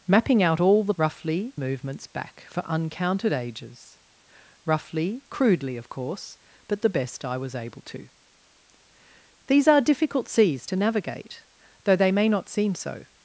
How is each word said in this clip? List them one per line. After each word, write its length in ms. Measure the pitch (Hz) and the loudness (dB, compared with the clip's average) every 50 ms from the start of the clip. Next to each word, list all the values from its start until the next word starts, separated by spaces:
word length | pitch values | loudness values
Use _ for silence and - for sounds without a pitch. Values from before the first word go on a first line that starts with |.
| _ | _
Mapping 340 | - 185 226 - - 262 220 185 | 4 4 4 4 4 2 4 4
out 160 | 165 160 156 | 2 2 4
all 240 | 180 185 202 214 208 | 4 4 4 4 2
the 100 | 196 196 - | 0 0 0
roughly 540 | 156 156 - - - 160 160 180 214 262 - | 0 -2 -2 -6 -6 -4 -2 -2 -4 -6 -8
movements 520 | - 135 131 135 131 - 139 139 - - | -6 -4 -4 -4 -4 -6 -8 -8 -10 -12
back 400 | - _ 135 135 - _ - - - | -12 _ -10 -10 -10 _ -20 -20 -8
for 120 | - - - | -8 -8 -4
uncounted 640 | - 160 160 165 156 - - 180 180 190 190 - 214 | -2 -4 -2 -2 -4 -6 -4 -2 -2 -2 0 0 -2
ages 680 | 156 127 123 120 113 - 123 113 120 - - - - _ _ _ _ _ _ _ _ - - - _ _ _ 165 | -2 -2 -4 -6 -10 -12 -16 -16 -18 -20 -20 -20 -20 _ _ _ _ _ _ _ _ -20 -20 -20 _ _ _ -2
roughly, 540 | 156 151 - - - 160 160 185 220 269 _ _ | -2 -2 -2 -6 -4 -4 -2 -2 -4 -8 _ _
crudely, 480 | - - 269 240 185 139 135 131 127 117 | -2 2 4 4 4 2 0 -6 -6 -8
of 100 | 117 - | -10 -10
course, 480 | - 135 123 135 180 - - - - _ _ _ _ _ _ - | -10 -8 -8 -8 -8 -10 -12 -18 -20 _ _ _ _ _ _ -6
but 140 | 208 202 | -4 0
the 80 | - 214 | 0 0
best 340 | 180 147 127 123 - - - | 0 0 -2 -2 -8 -10 -6
I 140 | 127 127 131 | -6 -6 -6
was 160 | 135 131 123 | -6 -6 -8
able 260 | 123 117 120 - - | -8 -8 -8 -12 -14
to. 260 | _ - - - - 127 _ _ _ _ _ _ _ _ _ _ _ _ _ _ _ _ _ _ _ _ _ _ _ _ _ _ _ | _ -14 -14 -14 -14 -16 _ _ _ _ _ _ _ _ _ _ _ _ _ _ _ _ _ _ _ _ _ _ _ _ _ _ _
These 200 | - 269 285 269 | 2 4 6 6
are 140 | 311 302 294 | 6 6 6
difficult 480 | 247 302 285 - 320 - - 277 - - | 6 4 2 2 0 -2 -2 -4 -4 0
seas 380 | - 233 220 180 139 127 - | 4 4 4 4 2 -2 -6
to 100 | - 185 | -4 -2
navigate, 680 | 185 202 220 226 214 175 - 117 - - - - - _ _ _ _ _ _ _ _ _ | 0 0 0 0 -2 -4 -4 -10 -10 -14 -16 -20 -20 _ _ _ _ _ _ _ _ _
though 120 | 208 190 | 2 4
they 160 | 175 190 190 | 4 4 2
may 160 | 190 202 214 | 4 2 2
not 220 | 220 214 190 - - | 2 2 0 -2 -4
seem 240 | - 214 208 208 185 | -4 -2 -2 -2 -2
so. 320 | - - - - 110 - _ _ _ | -4 -8 -10 -10 -10 -14 _ _ _